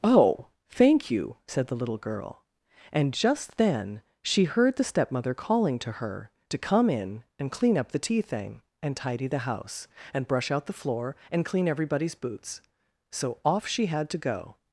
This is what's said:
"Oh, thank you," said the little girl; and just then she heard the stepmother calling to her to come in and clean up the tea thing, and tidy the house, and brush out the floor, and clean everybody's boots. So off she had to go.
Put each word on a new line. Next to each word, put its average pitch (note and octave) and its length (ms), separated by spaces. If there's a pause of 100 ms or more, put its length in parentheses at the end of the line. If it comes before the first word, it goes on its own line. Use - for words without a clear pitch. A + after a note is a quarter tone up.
"Oh, G3 440 (200)
thank C#4+ 440
you," G2 340
said C3 220
the C3 80
little A#2 220
girl; - 460 (480)
and C#3+ 220
just - 440
then A2 440 (220)
she - 220
heard A#3+ 320
the C#4 60
stepmother B2+ 500
calling G3+ 460
to A#2 140
her G#2 380 (200)
to - 80
come A3+ 300
in G#2+ 360 (140)
and C#3 120
clean A#3+ 260
up B2+ 140
the D3+ 80
tea A3+ 220
thing, G#2+ 420 (180)
and C#3+ 160
tidy B2 300
the C#3 120
house, A#2+ 500 (260)
and C3 140
brush B2+ 220
out C#3+ 160
the G3+ 60
floor, B2 440 (140)
and E3+ 140
clean F#3 220
everybody's D#3 480
boots. - 460 (500)
So - 340
off F3+ 220
she A3+ 200
had D3+ 240
to E3+ 80
go. G#2 380 (160)